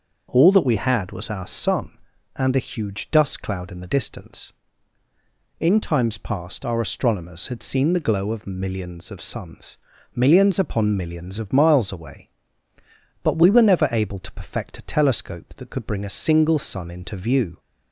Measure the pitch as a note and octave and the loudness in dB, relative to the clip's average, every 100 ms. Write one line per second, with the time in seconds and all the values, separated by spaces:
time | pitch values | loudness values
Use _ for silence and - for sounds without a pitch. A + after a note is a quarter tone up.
0 | _ _ _ B2 E3 F#3+ C3 G#2+ B2+ A#2+ | _ _ _ 6 6 6 4 0 2 0
1 | F2+ F#2+ - G2+ F#2+ - - F3 - _ | -2 -4 -4 -4 0 2 2 0 -4 _
2 | - _ _ - C3 B2+ - - G#2 G2+ | -20 _ _ -2 0 0 -2 -6 -6 -6
3 | - D#3 D3 - - F#2 F2+ F2+ F2+ C#3 | 2 2 2 -2 -4 -6 -6 -10 -2 -2
4 | - - - - - _ _ _ _ _ | -2 -6 -14 -16 -16 _ _ _ _ _
5 | _ _ _ _ _ _ E3 G#3+ - C#3+ | _ _ _ _ _ _ 0 2 2 0
6 | A#2 - - G2 F2 - B2 A#2 A2 - | 0 -2 -6 -6 -6 -6 -4 -2 -2 0
7 | B2+ G2+ E2+ E2+ - B2 - C3 C#3+ F3 | 0 0 -6 -10 -8 -4 -2 2 2 2
8 | D3 G2+ G2+ A2 - F#2 F#2+ F#2+ F2 F2 | 0 0 -2 -4 -6 -4 -4 -4 -6 -8
9 | - G2 - A#2 F2 D#2 - - _ _ | -8 -4 -4 -4 -8 -14 -16 -18 _ _
10 | _ A#2+ C3 F3 G3+ G3 F3 A#2 G#2+ G2+ | _ 0 4 6 4 2 0 0 0 0
11 | F2 E2+ F2 G2 G#2+ C3 D#3+ C#3+ G#2+ F2 | -2 -8 -6 -6 0 2 4 4 2 -6
12 | D2+ C#2 - _ _ _ _ _ _ _ | -12 -16 -20 _ _ _ _ _ _ _
13 | _ _ D#3+ D#3+ F3 A3+ A3 F3+ C#3+ A2+ | _ _ -2 4 6 6 4 4 2 0
14 | G2+ G2 - - - A2+ - - - - | -2 -4 -8 -8 -6 -8 -8 -14 -4 2
15 | D3 A#2+ - F2+ - - A#2+ B2 - G2+ | 2 0 -4 -12 -12 -16 -8 -8 -4 -4
16 | G2+ - - D#3 D#3 D#3+ - G2 E2+ F2 | -2 -2 2 4 4 2 0 -2 -6 -8
17 | F2 F#2+ G2+ C3+ F#2 - _ _ _ | -8 -6 0 0 0 -8 _ _ _